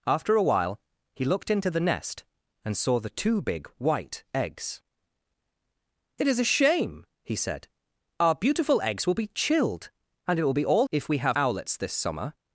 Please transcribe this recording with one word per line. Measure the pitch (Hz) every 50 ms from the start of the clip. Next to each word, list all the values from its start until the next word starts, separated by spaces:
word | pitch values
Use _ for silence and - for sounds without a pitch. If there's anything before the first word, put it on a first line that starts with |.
| _
After | 127 139 156 - - 220
a | 220 196
while | 147 113 95 87 90 101 _ _ _ _ _ _ _ _
he | - 131
looked | 131 175 - - -
into | 214 202 185 185
the | 160 165 170
nest | 180 110 76 - - - - _ _ _ _ _ _ _ _ _
and | 107 104
saw | - - 135 127 120
the | 107 107
two | _ - - 214 233 208
big | 123 - 87 78 71 - _
white | _ 120 156 156 113 76 - - - _ _ -
eggs. | 135 113 80 - - - - - - _ _ _ _ _ _ _ _ _ _ _ _ _ _ _ _ _ _ _ _ _ _ _ _ _ _ _
"It | - 311
is | 277 254 233
a | 240 - - - 277
shame," | 285 339 349 214 98 76 76 - _ _ _ _
he | - 110
said. | - - - 78 69 - _ _ _ _ _ _ _ _ _ _ _
"Our | 170 165 156
beautiful | - 190 262 294 339 294 - 285 202
eggs | - 113 104 - -
will | 180 180
be | - 220 -
chilled, | _ - - - 302 330 233 123 92 82 - - _ _ _ _ _ _ _
and | - 180 165
it | 160
will | 139 127 139
be | 143
all | 113 151 208 269 -
if | - 147 - -
we | 151 135
have | 123 135 120
Owlets | 143 143 127 107 90 - - -
this | - 98 90 -
summer." | - - 90 78 76 92 151 - _ _ _